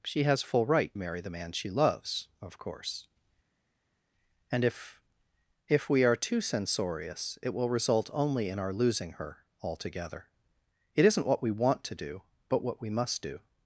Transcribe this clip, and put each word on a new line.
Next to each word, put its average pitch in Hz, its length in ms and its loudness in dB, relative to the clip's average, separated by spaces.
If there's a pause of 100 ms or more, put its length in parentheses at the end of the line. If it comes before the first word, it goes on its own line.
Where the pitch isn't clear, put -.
She - 200 -2
has 139 180 4
full 117 240 2
right 139 320 2
marry 87 240 -4
the 92 100 -8
man 87 220 -8
she - 180 -6
loves, - 580 0 (120)
of 95 180 -14
course, - 480 -10 (1400)
and 123 140 2
if - 380 -2 (680)
if - 220 4
we 135 120 6
are 120 140 6
too - 240 -2
censorious, 87 1000 -2
it 127 80 -4
will 120 180 -2
result 117 460 2
only 139 340 0
in 92 100 -4
our 95 140 -2
losing 101 420 0
her - 300 -10 (160)
altogether. 85 680 -8 (680)
It 151 80 6
isn't 214 220 4
what - 160 2
we 117 100 2
want 120 320 2
to - 120 -8
do, 80 260 -10 (260)
but - 140 2
what 120 180 -6
we 110 100 -6
must 117 320 -2
do. 73 200 -8 (240)